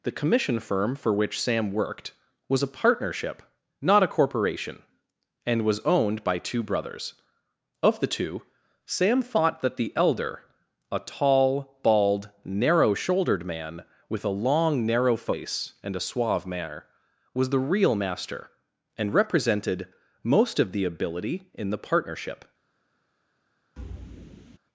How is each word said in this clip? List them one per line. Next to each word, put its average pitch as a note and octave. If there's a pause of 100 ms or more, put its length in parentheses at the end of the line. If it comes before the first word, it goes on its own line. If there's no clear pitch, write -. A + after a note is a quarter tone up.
The B2
commission D3
firm G#2
for A#2
which G#2
Sam A2+
worked - (340)
was C3+
a C3+
partnership, G#2+ (380)
not G3
a F#3
corporation, G#2 (640)
and A#2
was G#2+
owned A#2
by F2+
two A#2
brothers. F2 (600)
Of G#3+
the -
two F2 (420)
Sam A#3
thought D#3+
that B2+
the A#2
elder, A2+ (460)
a G2+
tall, C3+
bald, G2+ (140)
narrow A#2
shouldered C3
man, E2 (260)
with G#2+
a G2+
long C3+
narrow A#2+
face - (100)
and G2
a F2
suave G#2
manner, E2 (460)
was C3
the C3+
real D3
master, F#2 (460)
and G#2
represented A2 (300)
most D#3+
of G2+
the G2
ability F2+
in G2+
the G#2
partnership. - (2250)